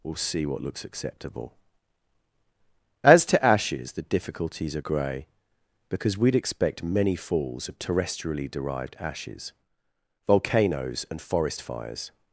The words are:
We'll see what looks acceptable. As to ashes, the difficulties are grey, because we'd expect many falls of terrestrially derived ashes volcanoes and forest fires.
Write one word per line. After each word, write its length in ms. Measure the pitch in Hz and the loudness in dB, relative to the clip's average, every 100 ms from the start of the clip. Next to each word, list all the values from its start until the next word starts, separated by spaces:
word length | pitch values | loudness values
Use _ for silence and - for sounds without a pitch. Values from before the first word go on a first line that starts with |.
We'll 120 | 78 | -8
see 300 | 78 - 82 | -6 -4 -2
what 160 | 73 67 | -2 -4
looks 220 | 69 - | -6 -10
acceptable. 720 | - - - - 69 - 60 _ _ _ _ _ _ _ _ _ _ _ _ _ _ _ | -14 -8 -10 -8 -12 -10 -12 _ _ _ _ _ _ _ _ _ _ _ _ _ _ _
As 220 | 131 165 | 8 8
to 180 | - - | 8 4
ashes, 500 | 127 104 - 69 62 | 6 4 2 -6 -6
the 80 | - | -10
difficulties 760 | 78 92 - - 82 - 80 | -2 -2 -2 -6 -6 -4 -6
are 60 | 76 | -4
grey, 480 | 71 76 69 67 - _ _ _ _ _ _ | -2 -2 -2 -6 -10 _ _ _ _ _ _
because 280 | 95 110 98 | -2 -2 2
we'd 180 | 123 | 4
expect 480 | 127 - - 80 - | 4 -2 0 -2 0
many 320 | 85 101 101 | -2 2 2
falls 540 | 87 - 85 67 62 - | 0 0 -2 -2 -6 -10
of 100 | - | -8
terrestrially 720 | - 90 87 - 82 76 69 | -2 0 0 -6 -6 -4 -6
derived 460 | 73 69 67 65 - | -6 -4 -6 -8 -8
ashes 540 | 80 73 - 50 - _ _ _ _ _ _ _ - | -10 -8 -12 -12 -16 _ _ _ _ _ _ _ 4
volcanoes 760 | 101 - 117 101 73 65 62 - | 4 4 2 4 0 -4 -6 -8
and 140 | 80 | -10
forest 400 | - 87 76 - | -2 0 0 -4
fires. 480 | - 58 57 57 - _ _ | -8 -8 -8 -12 -14 _ _